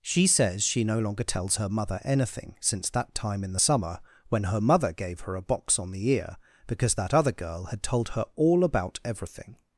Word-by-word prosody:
She 180 +1 +3
says 105 - +5
she 115 +3 +2
no 110 +1 0
longer 105 +1 -3
tells 95 -3 0
her 105 -2 -3
mother 105 -2 -4
anything 135 -6 -2
since - - 0
that - - -4
time 100 -3 -4
in 95 -1 -7
the 95 - -4
summer - - +3 0.3
when 110 -3 0
her 105 +3 -1
mother 155 - +4
gave 90 0 -8
her 95 - -7
a 95 - -8
box - - +2
on 90 - -8
the 95 +6 -4
ear 130 -9 0 0.3
because 120 -6 +1
that 95 - -4
other 145 -5 +5
girl 85 +1 -9
had 110 -1 -9
told 120 -2 -1
her 110 - -3
all 170 +3 +4
about 110 - -1
everything. 115 -4 -10
105 Hz, 215 wpm, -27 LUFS, 95-120 Hz, 0.3 s, says